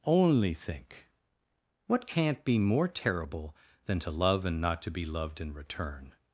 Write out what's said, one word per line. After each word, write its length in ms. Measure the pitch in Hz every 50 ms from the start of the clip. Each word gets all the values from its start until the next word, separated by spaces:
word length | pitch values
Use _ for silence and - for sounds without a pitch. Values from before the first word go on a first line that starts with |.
| _
Only 500 | 151 160 185 185 170 151 120 104 90 82
think, 540 | - - - 80 67 - _ - - _ _ _ _ _ _ _ _ _ _ _ _ _ _ _ _ _
what 220 | - 226 247 -
can't 360 | - - 165 160 151 143 - _
be 140 | 135 120
more 300 | 110 101 101 107 139 175
terrible 680 | 185 - - - 117 90 87 85 73 82 80 78 78 - _ _ _ _ _ _
than 140 | - 98 85
to 120 | - 85
love 340 | 76 78 90 95 98 95 92
and 140 | 90 82 82
not 240 | 82 85 82 82 -
to 60 | -
be 140 | 80 87 82
loved 380 | 78 78 82 80 76 76 -
in 120 | 82 76 73
return. 600 | 76 73 _ - - 87 73 71 67 67 67 _ _ _ _